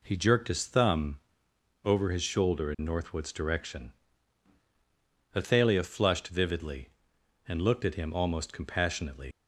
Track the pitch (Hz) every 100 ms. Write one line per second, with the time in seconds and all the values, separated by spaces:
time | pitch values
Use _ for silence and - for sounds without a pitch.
0 | - 95 98 117 - 85 - 127 120 82
1 | 73 71 _ _ _ _ _ _ 101 101
2 | 95 90 - - 92 80 76 76 78 82
3 | 80 82 76 - 78 82 - - 60 _
4 | _ _ _ _ _ _ _ _ _ _
5 | _ _ _ 101 - 120 117 98 90 -
6 | 101 87 - 90 90 85 80 67 65 _
7 | _ _ _ _ - 82 98 123 95 90
8 | 80 87 90 80 - - - - 87 -
9 | 76 67 67 -